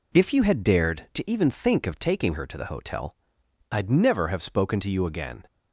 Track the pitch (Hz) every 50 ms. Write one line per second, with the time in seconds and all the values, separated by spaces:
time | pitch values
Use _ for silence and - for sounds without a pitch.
0 | _ _ _ 165 190 - - 277 226 202 185 117 92 110 95 87 82 82 82 78
1 | - _ _ - - - 233 220 185 135 - - - 240 240 156 - 92 82 -
2 | - 165 185 - - 92 78 76 69 - - - 62 - 76 64 - - - -
3 | - 73 - _ _ _ _ _ _ _ _ _ _ _ - 107 95 98 123 160
4 | 220 262 226 101 82 80 95 87 - - _ 101 98 - 110 101 95 101 95 92
5 | 92 85 78 85 - 64 - 110 - _ _ _ _ _